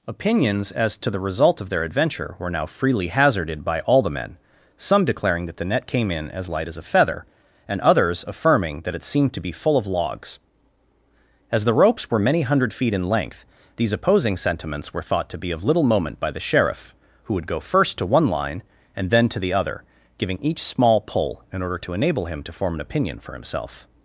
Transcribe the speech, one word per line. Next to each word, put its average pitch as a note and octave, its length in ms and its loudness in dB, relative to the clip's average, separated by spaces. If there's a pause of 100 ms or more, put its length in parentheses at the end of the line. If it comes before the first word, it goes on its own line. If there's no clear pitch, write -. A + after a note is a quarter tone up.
Opinions A#2+ 640 0
as A2 260 0
to - 140 -2
the G2 80 -4
result G2+ 420 2
of F#2+ 80 -8
their F2 140 0
adventure E2 560 -2
were F2+ 100 -4
now D#2+ 160 -2
freely G#2+ 440 0
hazarded F2 540 2
by D#2+ 180 -2
all C3 200 4
the G2 80 -2
men, B1+ 280 -6 (380)
some G3 300 2
declaring F2+ 400 0
that E2+ 120 -10
the F2 80 -4
net G#2 200 -2
came A2+ 240 -2
in D#2 220 -4
as F2+ 180 -6
light D#2+ 220 -4
as E2 80 -10
a D#2 60 -12
feather, A#2+ 420 2 (420)
and G2 140 -4
others G2 440 4
affirming F2+ 580 0
that E2+ 120 -4
it D#2+ 80 -8
seemed C#3+ 300 0
to E2+ 80 -6
be E2+ 100 -6
full D3+ 260 0
of G#2+ 100 0
logs. E2 520 -4 (1120)
As G#2+ 140 0
the A#2 80 4
ropes G3 360 4
were A2+ 100 2
many C#3+ 240 2
hundred B2+ 300 0
feet A#2 200 0
in F#2 160 0
length, F#2+ 360 -2 (340)
these A2 160 0
opposing C3+ 420 2
sentiments D#2+ 560 -4
were F2+ 120 -6
thought E2+ 260 -2
to F2 80 -10
be F2 120 -6
of E2 140 -4
little D#3+ 200 2
moment F#2 360 2
by D#2 100 -2
the D2 100 -8
sheriff, - 540 0 (300)
who A2 100 -2
would E2 140 -2
go E2 120 -2
first - 380 2
to G2 80 -2
one C3 220 4
line, D2 360 -4 (300)
and F#2+ 160 -4
then A#2 200 4
to - 100 -4
the F#2 140 -2
other, F2+ 300 -2 (340)
giving F#2 240 -4
each D#3 200 -2
small A2+ 380 4
pull, - 420 -4 (120)
in F#2 80 -4
order F2+ 160 -2
to F2 160 -8
enable A#2+ 320 -2
him D#2+ 160 -8
to D#2 100 -12
form F2 220 -2
an D#2 80 -6
opinion D#2+ 360 -4
for - 140 -14
himself. - 540 -8 (180)